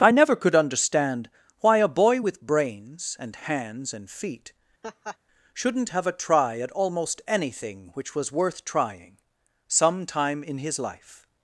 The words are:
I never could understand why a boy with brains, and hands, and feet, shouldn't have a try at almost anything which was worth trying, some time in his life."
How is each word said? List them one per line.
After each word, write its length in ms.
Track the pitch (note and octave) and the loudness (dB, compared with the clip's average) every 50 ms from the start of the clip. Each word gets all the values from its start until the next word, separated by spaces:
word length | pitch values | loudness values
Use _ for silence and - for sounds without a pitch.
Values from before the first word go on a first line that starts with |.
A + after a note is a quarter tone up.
I 80 | - A3 | 8 8
never 260 | A#3+ C#4 D4+ D4+ B3 | 8 8 6 6 4
could 220 | - - F#3 D#3+ | 2 2 4 4
understand 720 | D#3+ D#3 C#3 C3+ - - - - D3+ C#3+ C3+ B2+ A#2+ A#2 - _ _ _ _ _ _ | 6 4 4 0 -2 -2 0 2 0 0 0 -2 -6 -8 -12 _ _ _ _ _ _
why 160 | - A3 A3 | 4 4 6
a 180 | G#3+ G#3+ F3+ C3 | 6 4 2 4
boy 280 | F3 G3+ A#3 B3 B3+ | 4 4 4 4 2
with 200 | A#3 G3 - - | -2 -4 -4 -6
brains, 760 | A#2+ A#2 D3+ D3+ D3 B2+ G#2+ G2+ G#2 A#2+ D3+ F3 - - - | -4 0 0 0 0 0 -6 -12 -16 -20 -16 -12 -12 -12 -10
and 180 | - C3+ A2+ G2+ | -10 -12 -12 -12
hands, 580 | - - - D3+ C#3 A#2+ A2 G#2+ B2+ C3+ - - | -12 -8 -6 -4 -4 -4 -8 -10 -10 -10 -10 -10
and 140 | G#2+ G2+ | -12 -14
feet, 440 | F#2 - - - G3 B2+ A#2 _ - _ _ _ _ _ _ - A4+ - _ _ G#3+ G3 _ _ _ _ _ _ _ _ | -16 -14 -10 -10 -10 -10 -12 _ -20 _ _ _ _ _ _ -16 -16 -16 _ _ -16 -16 _ _ _ _ _ _ _ _
shouldn't 360 | - - B3+ A#3 B3+ B3 - | -4 -4 -2 -2 -2 -6 -2
have 180 | E3 F#3 E3+ | -4 -2 -2
a 40 | F3+ | -2
try 460 | F3 - - - E3 D3+ C3+ A#2+ A2+ | -4 -4 2 4 4 4 4 2 -2
at 140 | A#2 A#2+ B2+ | -6 -8 -6
almost 500 | - G3 G3 F#3 F3 E3+ E3 - - - - | -4 -2 -2 -2 -2 -4 -4 -6 -8 -10 -4
anything 640 | - G#3+ G3+ D#3+ B2+ G#2+ - - A2 G2 F#2+ F#2 F2 _ | -2 -2 -2 -2 -4 -6 -8 -10 -10 -12 -12 -18 -14 _
which 220 | C3+ C3+ - - | -12 -12 -6 -6
was 160 | D3+ C3+ - | -6 -6 -4
worth 320 | C#3 D#3 F3+ F3+ - - _ | -2 -2 -2 -2 -2 -6 _
trying, 540 | - - D#3 C3 A2 G2 F2 E2 F#2 G2 _ _ _ _ _ _ _ _ _ _ | -4 -2 -2 -2 -2 -6 -14 -20 -20 _ _ _ _ _ _ _ _ _ _ _
some 400 | _ - - D#3+ E3 F3 F#3 F3+ | _ 2 4 4 4 2 0 -8
time 340 | - - D3+ C#3+ C#3+ D3 D3 | -4 -2 -2 -2 -2 -2 -4
in 160 | C#3+ E3 C#3 | -6 -8 -8
his 220 | C3+ C#3 D#3 D3 - | -6 -6 -6 -6 -4
life." 480 | B2 G#2 F2+ - _ - - - _ _ _ _ | -6 -8 -8 -12 _ -20 -20 -20 _ _ _ _